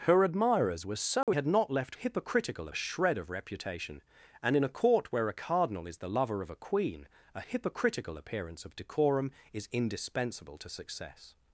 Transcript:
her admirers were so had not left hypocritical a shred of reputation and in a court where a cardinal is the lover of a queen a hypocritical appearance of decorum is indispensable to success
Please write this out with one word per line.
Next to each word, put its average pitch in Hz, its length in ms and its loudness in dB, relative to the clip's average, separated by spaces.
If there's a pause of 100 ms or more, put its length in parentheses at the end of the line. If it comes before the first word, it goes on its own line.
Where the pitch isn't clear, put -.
her 185 180 8
admirers 175 600 4
were 98 120 -4
so - 360 0
had 143 140 2
not 196 240 4
left 131 260 -2
hypocritical - 760 -4
a 73 60 -12
shred 165 420 0
of 85 140 -6
reputation 90 720 -8 (400)
and 123 120 2
in 143 80 4
a 135 60 0
court 226 420 2
where 113 180 0
a - 120 -8
cardinal 123 460 0
is 85 100 -10
the 92 140 -8
lover 110 320 0
of 80 80 -10
a - 100 -12
queen 107 480 -2 (240)
a 98 80 -8
hypocritical - 800 -2
appearance 85 480 -8
of 80 80 -14
decorum 139 560 2 (200)
is 107 220 -8
indispensable 113 840 -2
to - 100 -12
success - 680 -12 (180)